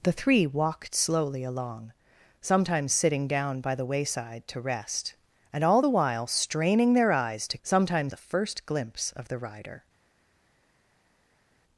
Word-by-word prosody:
The 180 - +3
three 230 - +4
walked 155 +3 -3
slowly 150 -5 +1
along, 120 -3 -8 0.5
sometimes 175 -7 +1
sitting 145 -3 +3
down 140 -2 -2
by 130 0 -2
the 130 0 -5
wayside 125 -4 -4
to 125 - -9
rest, 125 -4 -4 0.4
and 150 +2 -3
all 210 +10 +6
the 290 - +3
while 135 - +1
straining 200 - +3
their 230 -4 +5
eyes 115 - -1
to - - -3
sometimes 175 -7 +1
the - - -13
first 200 +5 -4
glimpse 145 -7 -4
of 125 - -14
the 125 - -5
rider. 110 -4 -13
140 Hz, 145 wpm, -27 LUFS, 125-175 Hz, 0.5 s, all